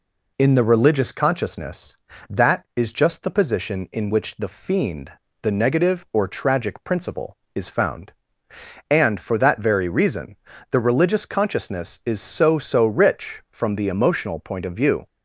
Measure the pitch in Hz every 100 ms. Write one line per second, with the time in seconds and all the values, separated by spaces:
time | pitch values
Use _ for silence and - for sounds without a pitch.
0 | _ _ _ - 139 131 113 113 135 143
1 | 120 - 151 170 101 - 71 - - -
2 | _ - - 101 123 180 _ - 117 -
3 | 160 - 185 190 156 101 - 95 92 117
4 | 104 107 - - 101 - - 190 117 76
5 | 67 - _ _ 110 101 120 160 180 180
6 | - 107 95 - 135 131 110 - - -
7 | - 82 62 _ _ - 92 - 92 62
8 | 90 _ _ _ _ - - - _ 156
9 | 127 101 - 110 135 - 107 101 90 98
10 | 190 104 65 - _ - - 131 117 123
11 | 175 208 - - 202 113 - 90 85 -
12 | - 107 - - 160 160 - 123 113 113
13 | 190 - - - _ - 110 104 101 95
14 | 131 170 104 80 - 95 87 90 139 87
15 | - _